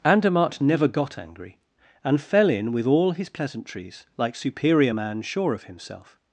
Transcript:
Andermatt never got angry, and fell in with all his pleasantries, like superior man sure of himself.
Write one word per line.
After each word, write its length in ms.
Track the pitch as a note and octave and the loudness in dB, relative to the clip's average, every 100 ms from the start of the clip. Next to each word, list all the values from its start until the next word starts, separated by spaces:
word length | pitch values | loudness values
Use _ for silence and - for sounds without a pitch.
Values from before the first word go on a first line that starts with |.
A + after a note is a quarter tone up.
Andermatt 560 | D3+ G#3 G3+ F3 D#3+ - | 6 4 4 2 0 2
never 280 | C#3+ D#3 D3 | 2 2 0
got 300 | D3 C#3+ - | 0 -6 -8
angry, 400 | E2 F2 F#2 _ _ _ _ _ | -16 -16 -18 _ _ _ _ _
and 160 | C#3 C#3+ | 0 0
fell 300 | - G3+ G3+ | 2 4 4
in 220 | G#2+ A2 | 2 -2
with 160 | A#2 A#2+ | -2 2
all 240 | D3+ F#3 | 2 2
his 180 | E3+ F#3+ | -2 -8
pleasantries, 760 | - C#3+ A2+ - - F2+ - _ - | -8 -8 -8 -12 -14 -14 -18 _ -4
like 180 | A#2 | -4
superior 580 | - C3+ - D3 D#3+ C3 | -2 -8 -2 2 4 4
man 300 | A2 G#2+ G#2+ | 0 -4 -6
sure 320 | G#2 F#3+ F#3 | -6 -4 -2
of 120 | G#2 | -4
himself. 540 | - F2 - F#2+ - _ _ | -8 -18 -14 -16 -16 _ _